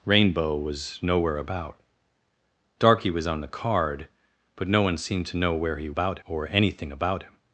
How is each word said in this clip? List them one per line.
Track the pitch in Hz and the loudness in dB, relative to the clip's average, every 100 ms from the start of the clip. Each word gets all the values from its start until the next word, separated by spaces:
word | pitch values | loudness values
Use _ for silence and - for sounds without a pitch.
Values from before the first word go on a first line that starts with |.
Rainbow | - 104 101 85 78 73 | 4 6 6 2 0 -2
was | 76 71 - - | -4 -6 -10 -6
nowhere | 90 90 82 73 | 0 2 2 -2
about. | 69 92 78 - _ _ _ _ _ _ _ _ _ _ | -6 -8 -8 -16 _ _ _ _ _ _ _ _ _ _
Darkie | 113 113 98 | 6 6 2
was | 85 80 | -2 -2
on | 78 | -4
the | 73 | -8
card, | - 117 98 78 71 - _ _ _ _ | -8 -2 0 0 -6 -12 _ _ _ _
but | - 92 | -8 2
no | 104 | 4
one | 98 82 | 4 0
seemed | - 95 85 | -2 -4 -2
to | 90 | 0
know | 90 | 0
where | 82 82 76 | 0 -2 -4
he | 76 | -4
about | 76 92 87 - | -2 -4 -4 -8
or | 80 76 | -6 -2
anything | 101 101 - 71 | 2 2 -2 -10
about | 71 87 95 | -4 -4 -4
him. | - _ _ | -8 _ _